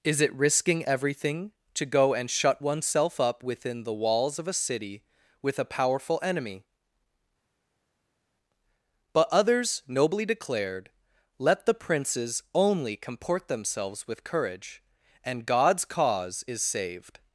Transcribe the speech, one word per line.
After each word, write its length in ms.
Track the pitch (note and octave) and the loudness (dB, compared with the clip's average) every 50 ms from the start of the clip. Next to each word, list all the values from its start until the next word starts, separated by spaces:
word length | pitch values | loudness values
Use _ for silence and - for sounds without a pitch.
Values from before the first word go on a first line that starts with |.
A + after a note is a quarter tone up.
| _ | _
"Is 160 | D#3 D3+ C#3 | 0 2 2
it 140 | D3+ - - | 2 0 2
risking 500 | C3 C#3+ D3 - - - F3+ E3 E3 D#3 | 2 2 4 4 4 2 2 0 0 0
everything 640 | C#3 C#3 C3 C#3 C#3+ C#3 - - D3 D3 E3 F#3+ G#3+ _ _ _ _ _ | 0 0 0 0 -4 -4 -2 -4 -4 -4 -4 -8 -10 _ _ _ _ _
to 100 | - D#3 | -6 -4
go 280 | C3+ C3+ C#3 C3+ C#3 B2 | 0 4 4 6 6 4
and 160 | A#2+ B2 A#2+ | 0 -2 -2
shut 340 | - - - C#3+ C3 - | -2 2 2 2 2 2
oneself 580 | C#3+ C#3+ D3 D#3 - - - D#3 D3+ F3 - - | -2 -4 -2 -2 -2 0 2 2 2 2 0 0
up 260 | C3 A#2+ A#2+ _ | 0 0 0 _
within 420 | - B2+ A#2+ - - B2+ A#2+ A#2+ A2 | -6 -6 -6 -4 -6 -8 -8 -6 -6
the 100 | A2+ A2 | -6 -4
walls 440 | G#2+ A2 A2 A2+ A2+ B2+ D3 C#3 | 0 2 2 2 2 2 0 -2
of 100 | - D#3+ | -6 -6
a 60 | F#3 F#3 | -4 -4
city 500 | - - - C3 A2 G#2+ G2+ G2 G#2 _ _ _ _ _ _ _ _ | -4 -2 -2 -4 -4 -6 -8 -12 -14 _ _ _ _ _ _ _ _
with 160 | - C#3 C3 | -4 -4 -2
a 80 | - B2+ | -2 -6
powerful 540 | _ - - C3 B2+ C3 C3+ - - E3 - | _ 0 0 2 2 2 0 -2 -2 -2 -2
enemy?" 420 | - F#3 F#3 E3 B2+ G#2+ F#2+ F#2+ _ _ _ _ _ _ _ _ _ _ _ _ _ _ _ _ _ _ _ _ _ _ _ _ _ _ _ _ _ _ _ _ _ _ _ _ _ _ _ _ _ _ _ _ _ _ _ _ _ _ | 0 -2 -2 -4 -4 -6 -10 -14 _ _ _ _ _ _ _ _ _ _ _ _ _ _ _ _ _ _ _ _ _ _ _ _ _ _ _ _ _ _ _ _ _ _ _ _ _ _ _ _ _ _ _ _ _ _ _ _ _ _
But 160 | _ D#3+ D#3+ - | _ 2 2 4
others 520 | D#3+ F#3 G#3+ A3 A#3+ B3 B3 - - - _ | 4 4 4 4 2 2 2 -2 -6 -6 _
nobly 400 | - B2+ C3 D3 D#3+ F3 G#3 A3 | -2 2 4 4 4 4 0 -2
declared, 640 | G3+ A3+ A3 - - B2+ G#2+ G2+ F#2+ F#2+ F#2+ F#2 - _ _ _ _ _ _ _ _ _ _ | -2 -4 _ -4 -4 -2 -2 -2 -4 -6 -10 -12 -16 _ _ _ _ _ _ _ _ _ _
"Let 280 | C3 D3+ F#3+ - - | 2 2 2 4 2
the 80 | - A3+ | 0 0
princes 680 | A3+ - - E3+ C#3+ C3+ - - B2+ A#2 A#2 A2+ - _ _ - | 0 0 -2 0 0 0 -2 -4 -4 -4 -4 -6 -8 _ _ 2
only 420 | E3+ G3 G3+ G3+ F3 C#3 A2+ G#2 | 4 4 4 4 2 -2 -4 -6
comport 520 | - - - A#2+ - - - F3 F#3+ - - | -6 -8 -12 -12 -10 -4 -4 -4 -4 -2 -4
themselves 600 | C3+ A2+ G#2 - - A2 G2 G2 G2+ - - - | -6 -4 -4 -6 -4 -4 -4 -6 -6 -10 -10 -10
with 160 | A2+ - _ | -10 -10 _
courage, 580 | - - D#3+ C3 F#2+ F2+ F#2+ - - - - _ _ _ _ _ _ _ _ _ | -4 -4 -2 -2 -2 -6 -10 -14 -18 -18 -20 _ _ _ _ _ _ _ _ _
and 220 | B2+ B2+ A#2+ A2+ | -8 -8 -6 -2
God's 380 | A#2+ A#2+ B2 C3+ E3+ G3+ F3+ - | 2 2 4 6 4 4 2 -2
cause 600 | _ - E3+ D3+ B2+ G#2 F#2 F2+ F2+ F#2 - - | _ 0 2 2 2 2 0 -4 -6 -8 -10 -10
is 160 | - A#2+ A2 | -8 -6 -4
saved." 580 | - - - A2 F#2+ F2 F2+ F2+ - - _ - _ _ | -4 -2 -2 -2 -2 -4 -6 -10 -14 -18 _ -20 _ _